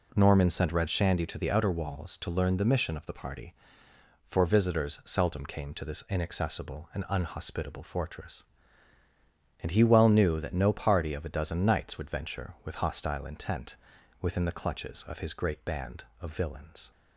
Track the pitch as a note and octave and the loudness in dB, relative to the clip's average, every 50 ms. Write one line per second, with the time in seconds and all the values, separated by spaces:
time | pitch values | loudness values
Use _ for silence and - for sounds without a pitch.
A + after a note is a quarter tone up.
0 | _ _ - G#2 G2+ G2+ G2 F#2+ F#2 F2 - - F#2 D#2+ E2+ E2+ E2 D#2+ - - | _ _ 2 6 6 8 8 8 6 4 4 2 2 2 2 0 0 0 0 2
1 | G#2 F#2+ F#2 E2+ E2 - - - - D#2 - G#2+ G#2+ G2 F2 E2 D#2 D2 C#2+ D#2 | 2 2 2 2 0 -4 -4 -4 -2 0 0 2 2 0 -2 -2 -4 -6 -8 -10
2 | D#2+ D#2 - - - F2+ E2+ F2+ F#2 F#2 F#2 F#2 G2+ A2 C3+ B2 - - D#2+ D2 | -8 -8 -8 -6 -6 -4 0 0 2 2 2 2 2 2 2 2 0 -2 -6 -8
3 | - - D2 - - C#2+ C2+ - A#1 - _ _ _ - - _ _ _ _ - | -8 -10 -12 -10 -10 -10 -10 -10 -12 -14 _ _ _ -20 -20 _ _ _ _ -20
4 | _ _ _ _ _ _ - F#2 F2+ E2+ G#2+ G#2+ F#2 F#2 D#2+ E2 C#2+ C#2+ - - | _ _ _ _ _ _ 2 2 4 6 6 4 4 4 0 -2 -2 -2 -6 -6
5 | - - - - F2+ E2+ - C#2 C#2 - - D#2 C#2+ C#2+ D2 - - D2 D2+ - | -2 0 2 2 2 2 0 -4 -10 -8 -8 -8 -8 -8 -8 -8 -6 -6 -6 -6
6 | - - G2+ F2+ E2+ - - - E2+ D#2 - - D#2 D#2 C#2 D2+ E2 - - G2+ | -6 -4 -2 -2 -2 -2 -2 -2 -2 -2 -2 -4 -4 -6 -10 -10 -12 -8 -8 -8
7 | F#2+ - G2 F#2 F2+ - - E2 - - - F#2 D#2 C#2 - - D#2 - - F2+ | -4 -2 -2 -2 -2 -2 -4 -4 -4 -4 -2 -4 -6 -6 -8 -12 -16 -6 -4 -4
8 | E2+ - - - D#2 E2 - - - _ _ _ _ _ _ _ _ _ _ _ | -4 -4 -8 -14 -14 -12 -14 -14 -16 _ _ _ _ _ _ _ _ _ _ _
9 | _ _ _ _ _ _ _ _ _ _ _ _ - F2 D#2+ G#2+ A#2 A2+ A#2 A2+ | _ _ _ _ _ _ _ _ _ _ _ _ -6 0 4 4 6 8 8 8
10 | A2+ A2 G#2 G#2+ G#2 F2 D#2+ D#2+ D2+ - D#2+ F2+ F#2+ G#2 G#2 - - - G2+ F2+ | 8 8 8 8 6 6 4 0 -4 -4 0 2 2 2 2 2 2 4 4 4
11 | D#2+ D2+ D2 C#2+ E2 D#2 - D#2 D#2 - E2 E2+ F#2 G#2+ G#2 D2 - - - - | 2 0 -4 -4 -6 -4 -4 -4 -2 -2 -2 0 2 2 2 2 0 -6 -8 -8
12 | D2 - - C#2+ C#2 - - - B1 - - - _ D#2 - - - D#2+ - - | -6 -6 -6 -6 -6 -8 -10 -10 -12 -14 -16 -12 _ -10 -6 -2 -4 -2 -2 -2
13 | - D#2 D2 C#2 C#2 C2+ D#2 - - - F#2 C2 A#1+ - - _ _ - - - | -4 -4 -6 -4 -8 -10 -10 -8 -6 -4 -4 -6 -6 -12 -16 _ _ -20 -20 -20
14 | _ _ _ _ - F2 - F2+ F2 E2+ - - - F2+ E2+ - - B1+ - - | _ _ _ _ -4 -2 0 0 -2 -2 -4 -4 -6 -6 -6 -4 -10 -8 -8 -10
15 | - - - - - D#2 - - F2+ E2 D2+ - _ - D#2+ C#2+ C2 A#1+ B1 E2 | -8 -8 -8 -8 -6 -8 -6 -4 -4 -4 -4 -4 _ -6 -6 -6 -6 -10 -12 -16
16 | - - _ _ F2 E2 D#2+ - F2 D2+ C#2+ C#2+ D2 D#2+ - - - - _ _ | -18 -20 _ _ -12 -10 -4 -4 -4 -4 -4 -12 -18 -16 -14 -14 -14 -14 _ _
17 | _ _ _ | _ _ _